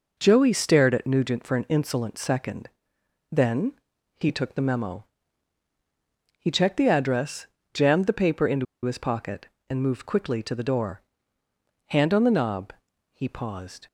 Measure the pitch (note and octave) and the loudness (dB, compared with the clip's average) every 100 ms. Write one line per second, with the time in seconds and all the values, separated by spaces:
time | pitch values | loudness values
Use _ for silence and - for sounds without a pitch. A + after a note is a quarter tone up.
0 | _ _ G3 A#3 C4+ G3 - D#3 C3 A#2+ | _ _ 4 6 4 0 4 6 6 2
1 | C3+ C3+ B2+ A#2+ - B2+ - D3+ D3 B2+ | 0 0 0 -4 -2 -4 0 -2 0 -4
2 | A2+ - - C3 - G2 - _ _ _ | -6 -8 -4 -4 -4 -12 -14 _ _ _
3 | _ _ _ D#3 A#2+ A#2 A#3 - _ _ | _ _ _ 0 2 0 -4 -8 _ _
4 | _ _ D#3+ - C3 - C3+ B2 G#2 G#2+ | _ _ -4 -2 -6 -2 -2 -2 -6 -10
5 | - _ _ _ _ _ _ _ _ _ | -16 _ _ _ _ _ _ _ _ _
6 | _ _ _ _ F3 - F#3 - C4+ D3+ | _ _ _ _ -4 0 0 2 2 2
7 | C3 B2 D3 - - _ _ - C#3+ D#3+ | 2 -2 -2 -10 -18 _ _ 2 4 4
8 | F#3+ - F#3 D#3 C#3+ C#3 B2+ _ B2 A#2+ | 0 0 -2 0 0 0 -4 _ -6 -4
9 | C3+ A2+ - G2 - _ _ C3 C3 B2 | -6 -6 -8 -14 -16 _ _ -4 -2 -4
10 | - G3+ E3+ A2+ - A#2+ A#2+ C3 G#2+ - | -4 -4 -2 -6 -6 -6 -2 -2 -4 -8
11 | _ _ _ _ _ _ _ _ _ D3+ | _ _ _ _ _ _ _ _ _ 0
12 | D3+ G3+ A#3+ G3+ A#2 G2 G2+ - _ _ | 2 2 2 2 0 -4 -10 -20 _ _
13 | _ _ C3 - A#2 F#2+ F#2 - - | _ _ -10 -8 -10 -10 -14 -18 -20